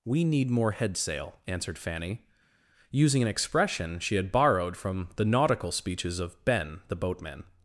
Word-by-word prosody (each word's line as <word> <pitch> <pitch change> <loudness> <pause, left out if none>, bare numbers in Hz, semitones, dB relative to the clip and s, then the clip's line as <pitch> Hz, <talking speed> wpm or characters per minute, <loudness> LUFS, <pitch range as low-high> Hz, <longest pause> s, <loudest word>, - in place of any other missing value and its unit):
"We 140 +8 +1
need 145 -6 +2
more 115 -2 +3
head 105 -4 -3
sail," - - -3
answered 90 -2 -5
Fanny, 85 +7 -6 0.6
using 140 0 +4
an 120 - +3
expression 85 -4 +1
she 100 - -1
had 95 -1 0
borrowed 90 -10 +4
from 95 -2 -5
the 105 - +1
nautical 120 - +3
speeches 90 -1 -3
of 90 0 -9
Ben, 75 +5 0
the - - -4
boatman. 90 0 -6
95 Hz, 165 wpm, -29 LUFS, 90-120 Hz, 0.6 s, using